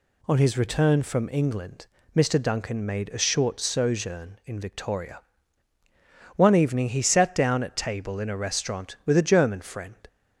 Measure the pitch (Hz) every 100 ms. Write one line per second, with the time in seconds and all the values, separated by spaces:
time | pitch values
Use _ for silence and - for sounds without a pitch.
0 | _ _ - 139 139 127 117 - 156 147
1 | 135 127 113 143 143 107 90 - - _
2 | _ 156 151 147 120 110 - 113 101 101
3 | 101 113 - - 123 - - 135 120 113
4 | 104 87 85 98 - 107 98 - - 98
5 | 85 - _ _ _ _ _ _ _ _
6 | _ _ - - 190 190 147 127 123 131
7 | - 180 180 170 127 123 123 - 120 101
8 | 98 98 107 98 98 - - 98 95 -
9 | - 151 160 190 131 98 - 104 92 113
10 | - _ _ _